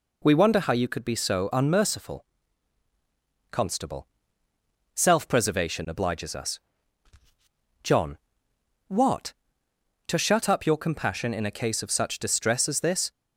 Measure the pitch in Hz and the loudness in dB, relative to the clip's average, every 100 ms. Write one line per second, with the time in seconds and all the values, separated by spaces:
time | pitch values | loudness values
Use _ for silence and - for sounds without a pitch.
0 | _ _ 151 151 214 208 156 120 120 135 | _ _ 4 6 6 4 2 0 0 -2
1 | 120 113 - 95 98 131 143 185 202 - | -4 -4 0 0 2 2 2 2 2 -4
2 | - 67 _ _ _ _ _ _ _ _ | -10 -14 _ _ _ _ _ _ _ _
3 | _ _ _ _ _ - 98 - 76 69 | _ _ _ _ _ -4 -2 -4 -8 -10
4 | - _ _ _ _ _ _ _ _ - | -12 _ _ _ _ _ _ _ _ -2
5 | - 165 - 127 107 92 82 - 80 82 | 4 4 4 0 2 -2 -2 -4 -8 -2
6 | 92 85 78 69 - - _ _ _ _ | -2 -2 -8 -8 -8 -10 _ _ _ _
7 | _ - _ _ _ _ _ _ - 131 | _ -20 _ _ _ _ _ _ 0 2
8 | 78 73 _ _ _ _ _ _ _ 196 | 2 -8 _ _ _ _ _ _ _ 0
9 | 262 - - _ _ _ _ _ _ _ | 2 0 -6 _ _ _ _ _ _ _
10 | - 165 - 214 - 190 - 151 170 151 | -4 -2 2 0 2 0 2 0 -2 -2
11 | 113 - 120 107 104 - 117 107 104 - | -4 -2 -4 -2 -4 -2 -4 -4 -4 -4
12 | 110 - 104 - 110 120 - 143 160 185 | -2 -4 -4 0 0 0 0 0 0 -2
13 | - _ _ | -4 _ _